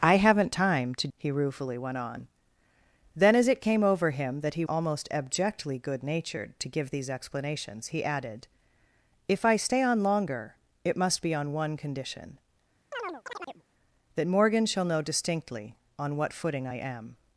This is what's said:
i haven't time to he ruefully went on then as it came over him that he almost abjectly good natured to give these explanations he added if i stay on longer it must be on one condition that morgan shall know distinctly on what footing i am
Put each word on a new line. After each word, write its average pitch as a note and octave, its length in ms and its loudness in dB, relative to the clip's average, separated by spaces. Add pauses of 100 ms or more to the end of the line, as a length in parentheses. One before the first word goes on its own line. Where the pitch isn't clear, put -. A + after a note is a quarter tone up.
i E3+ 140 8
haven't G3+ 340 6
time C#3+ 440 0
to - 120 -6 (100)
he D3+ 120 -2
ruefully C#3 460 -2
went B2+ 220 -6
on A#2+ 300 -8 (840)
then G3+ 220 8
as A#3+ 100 6
it B3+ 140 4
came G#3+ 240 2
over F3 280 4
him C3+ 280 -4
that D3 140 -2
he E3 100 -2
almost D#3 460 -2
abjectly C#3+ 720 -2
good C3 240 -6
natured C#3+ 560 -6
to C3 100 -8
give C#3 220 -4
these C3+ 180 -6
explanations C#3 800 -8
he D#3+ 160 -4
added C3 440 -6 (800)
if G3 160 2
i A3+ 120 6
stay B3+ 260 0
on A#3+ 220 2
longer E3+ 520 0 (280)
it F3 120 2
must F#3 280 0
be D#3+ 100 0
on D3 180 -2
one D#3 260 -2
condition C#3 600 -8 (1800)
that D#3+ 140 0
morgan G#3+ 380 4
shall F#3+ 180 0
know D#3+ 180 0
distinctly D3 760 -4 (220)
on D3 160 -4
what D3 180 -2
footing C#3 360 -4
i B2+ 100 -8
am A#2+ 400 -10 (220)